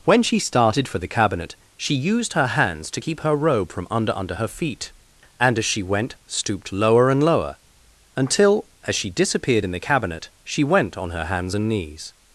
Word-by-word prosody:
When 235 +3 +6
she 225 -1 +2
started 125 - +2
for - - -5
the 90 -1 -8
cabinet - - 0 0.2
she - - -1
used 210 - 0
her 160 -6 +3
hands 80 -10 0
to 125 - -6
keep 160 +5 -6
her 155 -1 +2
robe 145 - 0
from 90 - -8
under 115 0 0
under 95 -2 -6
her - - -3
feet, - - -7 0.5
and 125 -2 +4
as 110 - -1
she 105 - 0
went 100 +6 -3
stooped - - -4
lower 110 +6 +5
and 135 +1 +3
lower, 155 - +2 0.6
until, 200 +11 +4 0.2
as - - -1
she - - -1
disappeared 160 - +1
in 90 - -4
the 90 - -7
cabinet, - - -1
she 150 - -1
went 185 - +2
on 95 -2 -6
her 85 -2 -6
hands 90 +2 -4
and 105 +2 -1
knees. 80 -8 -6
115 Hz, 200 wpm, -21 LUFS, 95-155 Hz, 0.6 s, When